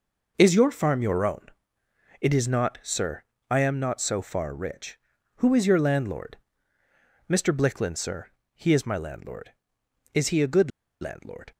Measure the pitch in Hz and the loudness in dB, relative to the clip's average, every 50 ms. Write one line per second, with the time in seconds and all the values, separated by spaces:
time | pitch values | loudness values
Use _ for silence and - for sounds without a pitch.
0 | _ _ _ _ _ _ _ - 180 190 170 208 247 294 - - 165 151 139 127 | _ _ _ _ _ _ _ 4 6 6 8 4 4 4 2 0 0 0 2 2
1 | 120 107 87 90 101 101 76 - - - _ _ _ _ _ _ _ _ _ _ | 0 0 0 2 0 0 -2 -4 -14 -20 _ _ _ _ _ _ _ _ _ _
2 | _ _ _ _ - 147 143 135 120 123 127 120 123 - - - - - - - | _ _ _ _ 0 2 2 2 0 0 0 0 0 -2 -4 -8 -10 -8 -4 -4
3 | 98 82 73 - _ _ _ _ _ _ 127 135 135 139 139 135 135 127 120 - | -4 -4 -6 -10 _ _ _ _ _ _ 0 0 0 0 -2 -2 -4 -4 -4 -4
4 | - - 113 101 87 - - 95 82 73 71 71 92 85 - - - - - _ | -4 -4 -2 -4 -4 -4 -6 -4 -4 -4 -6 -8 -8 -8 -8 -10 -14 -18 -18 _
5 | _ _ _ _ _ _ _ - - 247 262 254 196 196 190 170 147 143 139 139 | _ _ _ _ _ _ _ 0 2 4 4 4 4 4 4 4 4 2 2 0
6 | 127 107 85 - 50 - - - _ _ _ _ _ _ _ _ _ _ _ _ | 0 -4 -6 -8 -10 -14 -18 -20 _ _ _ _ _ _ _ _ _ _ _ _
7 | _ _ _ _ _ - 170 185 - - 151 135 139 127 - - 113 87 82 - | _ _ _ _ _ -4 -2 0 0 0 0 2 0 0 0 -2 -6 -6 -4 -6
8 | - 90 92 85 - - _ _ _ _ _ _ - 175 156 135 - 120 107 87 | -8 -8 -8 -10 -12 -18 _ _ _ _ _ _ 2 2 2 2 2 -2 -6 -4
9 | 80 76 67 53 - - 64 - - - _ _ _ _ _ _ _ _ _ _ | -6 -8 -12 -12 -14 -14 -14 -14 -14 -18 _ _ _ _ _ _ _ _ _ _
10 | _ _ _ 151 147 - 175 156 147 135 135 185 196 - - _ _ _ _ _ | _ _ _ -2 -2 0 0 0 0 2 4 2 2 2 -2 _ _ _ _ _
11 | - 76 - 50 50 - 50 50 - - _ | -10 -10 -10 -12 -16 -16 -16 -16 -18 -20 _